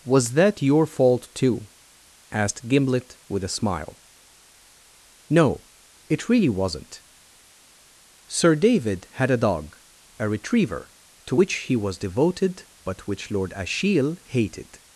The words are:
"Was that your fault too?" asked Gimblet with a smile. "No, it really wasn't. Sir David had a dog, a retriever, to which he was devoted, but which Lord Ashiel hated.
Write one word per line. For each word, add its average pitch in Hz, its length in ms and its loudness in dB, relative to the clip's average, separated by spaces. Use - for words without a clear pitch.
"Was 123 300 2
that 185 300 2
your 147 240 4
fault 123 480 2
too?" 107 320 0
asked 107 360 -4
Gimblet 131 500 0
with 98 140 -4
a 95 120 -6
smile. 87 440 -4
"No, 151 320 4
it - 220 -2
really 226 180 4
wasn't. 95 540 -4
Sir 165 300 2
David 147 560 0
had 131 180 -2
a 127 80 2
dog, 87 400 -2
a 107 100 -4
retriever, 107 640 -2
to 131 100 -2
which 131 220 2
he 127 120 0
was 101 200 -2
devoted, 170 680 -2
but - 220 -10
which - 240 -8
Lord 95 240 -4
Ashiel 151 680 -2
hated. - 560 -6